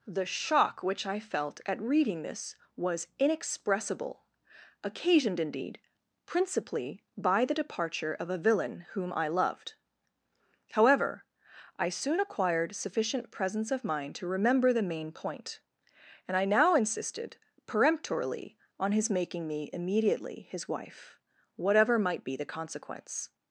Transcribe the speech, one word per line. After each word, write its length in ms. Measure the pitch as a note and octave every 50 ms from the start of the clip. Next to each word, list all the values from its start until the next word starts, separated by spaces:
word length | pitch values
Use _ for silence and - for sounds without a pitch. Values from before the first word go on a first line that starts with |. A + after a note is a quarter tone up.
| _
"The 180 | - E3+ F#3+ F#3
shock 560 | F3+ - - - - D#4 D4 G#3+ - - -
which 240 | - F#3 F#3+ - -
I 140 | G3 G3+ G#3+
felt 420 | G#3+ - - D3+ D3+ D3 - - -
at 120 | - F#3+ -
reading 440 | G#3 A#3 C#4+ D#4 D4+ A#3 F3 E3 D#3
this 320 | - - - - - - _ _ _ _
was 320 | - F3 F3+ F3 E3+ - _ _ -
inexpressible, 1040 | C4+ D4 D#4+ D#4+ - - - - _ G3+ G3 G#3 G#3 - F#3+ - - - - _ _ _ _ _ _ _ - - - - _ _ -
occasioned 560 | - A3+ - - F4 F4+ D4+ B3 G#3+ F#3 E3+
indeed 400 | D#3+ D#3 C#3+ C3+ - - - - _ _ _ _ _ _ _ _ _
principally 800 | - - F4 F#4+ - - A#3 A3 - - D3+ B2 C3+ F3 - _ _ _
by 280 | - E3+ F#3 F#3 G#3+ B3
the 80 | B3+ D4
departure 600 | D#4 D4+ - - - E3+ D#3+ - - D#3+ D#3 -
of 160 | - F3 E3+
a 80 | F#3
villain 480 | F3 D#3+ A3 A3+ F3+ C#3 B2+ - E3+ E3+ -
whom 200 | - G3+ F3+ F3+ -
I 140 | - D#3+
loved. 480 | D3+ E3 F#3 E3+ G2+ - - - - - _ _ _ _ _ _ _ _ _ _ _ _ _ _ _ _ _ _ _
However, 540 | - A3 G#3+ B3+ C#4 A3+ D#3+ - - - - _ _ _ _ - - - - - _
I 120 | - F3 F3+
soon 320 | F3 - - C4+ D#4+ F4
acquired 520 | G4+ G4+ - - F#3+ F3+ E3+ E3 E3 F3 G3+
sufficient 580 | - - G#3+ - A#3 A3 - - - - -
presence 380 | - - G3 F#3+ G3+ G#3+ A3 A3
of 140 | C4+ B3+ -
mind 320 | F#3 D#3 D3 C#3 C#3+ E3
to 120 | - F#3+
remember 440 | F3 F#3 F#3+ G3+ A#3+ C4 C4 B3 B3+
the 120 | A#3+ A#3 G#3
main 280 | F3 E3+ D#3+ D#3 D#3
point; 500 | D#3+ - - E3+ D3 - - - - - _ _ _ _ _ _ _ _ - - - - _
and 80 | - F#3
I 100 | F#3 G3
now 280 | G3 G3 A#3 D4+ F4+ F#4
insisted 640 | C#4 A3 G#3 - - - - - - - - - _ _ _ _ _ _
peremptorily 880 | - - G#3 A#3 D4+ E4 D#4 - - F3+ D3+ C3 C3 B2 - - - _ _ _ _ _ _
on 140 | F#3 G3+ G#3
his 140 | G#3+ G#3+
making 400 | - G3 F#3 F3 F3 - E3+ E3
me 220 | D#3 D3+ D3+ D3+ -
immediately 760 | - E3+ F3 F3+ G3 A3 A3 G#3 E3 - - - - - - -
his 180 | - F3 -
wife, 520 | - D#3 - - - - - - - - _ _ _ _ _ _ _ _
whatever 420 | - F3 G3 G3+ G#3+ A3 B3 A#3+ A3
might 240 | G3+ F3+ F3 - -
be 120 | - C3+
the 100 | B2+ D3
consequence. 840 | - - D#3+ D#3+ D#3+ - C#3+ - - - - _ - - - - - _ _ _ _